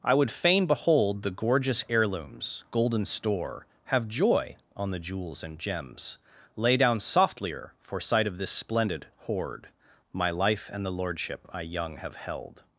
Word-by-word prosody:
I 125 - +5
would 140 -4 +4
fain 185 - +5
behold 105 - +3
the 100 - -1
gorgeous 125 +6 +2
heirlooms, 100 -10 -1
golden 115 -2 +1
store, 100 -4 -3 0.2
have 125 -4 +1
joy 110 - +2 0.2
on 100 0 -4
the 90 -2 -4
jewels 85 -3 -7
and 80 -1 -10
gems, 85 -9 -2 0.4
lay 120 +3 +4
down 125 -3 +5
softlier 100 - +1
for - - -7
sight 110 - +3
of 95 -3 -5
this 95 - +2
splendid 115 -3 +1
hoard - - -6 0.4
my 90 -1 0
life 100 +5 +1
and 100 -1 -5
the 95 - -2
lordship 90 -2 -4
I 90 - -6
young 85 -2 -5
have - - -10
held." - - -9
100 Hz, 160 wpm, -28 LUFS, 90-115 Hz, 0.4 s, I